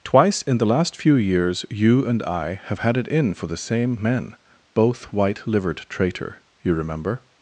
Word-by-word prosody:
"Twice 200 +1 +5
in 130 -4 0
the 115 - +2
last 165 +10 +2
few 150 -3 +4
years 90 -6 +1
you 115 +4 +4
and 120 -2 0
I 85 +2 -4
have 105 - -6
had 115 +2 +1
it 125 - -2
in 150 - +1
for - - -8
the 85 0 -6
same 120 +5 -1
men, 120 +2 -2 0.4
both 120 +3 +1
white 100 0 -1
livered 100 -8 -2
traitor. 90 -1 -4 0.2
You 90 - +1
remember? 80 +9 -4
110 Hz, 185 wpm, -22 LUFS, 90-125 Hz, 0.4 s, Twice